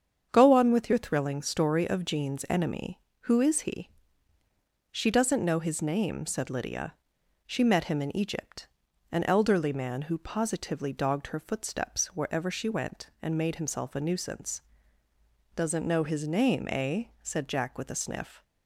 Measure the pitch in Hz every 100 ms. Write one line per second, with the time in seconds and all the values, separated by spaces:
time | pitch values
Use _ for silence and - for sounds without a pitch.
0 | _ _ _ 226 277 254 240 233 - 240
1 | - 151 143 139 - - 156 156 175 185
2 | 175 151 139 139 - 180 160 - - -
3 | _ _ - 233 277 311 - - - _
4 | _ _ _ _ _ _ _ _ _ -
5 | 226 240 254 269 175 165 160 156 151 180
6 | 196 67 151 - 131 127 - 60 - _
7 | _ _ _ _ - - 240 180 - 151
8 | 143 190 208 - - - - _ _ _
9 | _ 170 - 190 220 190 151 135 127 127
10 | 151 165 - 214 220 175 - 151 143 135
11 | 135 143 - 156 - - - - - -
12 | 190 180 - 160 180 - 220 202 127 -
13 | - _ 160 160 165 160 151 - 127 143
14 | 151 180 - - - - _ _ _ _
15 | _ _ _ _ _ - 165 165 - 165
16 | 151 151 151 175 262 160 - - 135 180
17 | 233 _ - 160 139 143 127 - 131 -
18 | - - - - _ _